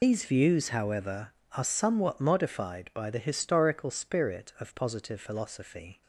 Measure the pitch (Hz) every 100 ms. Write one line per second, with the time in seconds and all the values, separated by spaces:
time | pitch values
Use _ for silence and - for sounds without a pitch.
0 | 254 226 - 131 151 170 - 120 104 104
1 | 98 98 110 _ _ - 131 - 214 226
2 | 185 - 135 180 165 - 95 90 90 -
3 | 107 113 151 139 - 170 156 151 131 -
4 | - 180 127 90 - - 113 - 123 110
5 | - 104 - 107 107 - 98 90 85 101